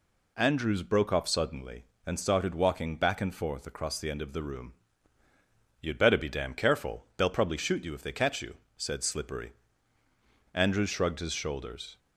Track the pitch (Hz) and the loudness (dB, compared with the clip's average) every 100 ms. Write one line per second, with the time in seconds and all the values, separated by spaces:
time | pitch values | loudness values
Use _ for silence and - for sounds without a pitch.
0 | _ _ _ - 123 143 117 98 85 104 | _ _ _ 0 2 4 2 0 4 4
1 | 101 90 - - 76 69 64 62 - _ | 4 2 2 0 0 -4 -10 -14 -18 _
2 | - 87 - 95 92 82 92 - 82 78 | -6 -2 2 2 2 4 2 2 -4 2
3 | 90 101 95 - 80 71 78 - 78 - | 2 2 -4 -2 -4 -4 -10 -6 -6 -4
4 | 78 73 73 78 73 67 62 - _ _ | -4 -4 -4 -4 -6 -8 -10 -18 _ _
5 | _ _ _ _ _ _ _ _ 78 69 | _ _ _ _ _ _ _ _ -6 4
6 | 110 95 76 73 65 64 113 147 65 57 | 6 6 0 -4 -6 0 2 2 -2 -8
7 | _ - 90 - 98 78 - 185 82 71 | _ 0 2 2 0 0 -2 -2 -2 -8
8 | 73 - 135 - 55 - _ _ - 71 | -8 0 0 0 -10 -14 _ _ -6 -4
9 | - 78 71 65 57 _ _ _ _ _ | -2 -4 -6 -8 -10 _ _ _ _ _
10 | _ _ _ _ _ 90 98 98 101 - | _ _ _ _ _ 2 4 4 0 2
11 | 87 80 82 - 78 69 62 58 - - | 0 0 -6 -4 -4 -6 -8 -12 -14 -16
12 | _ | _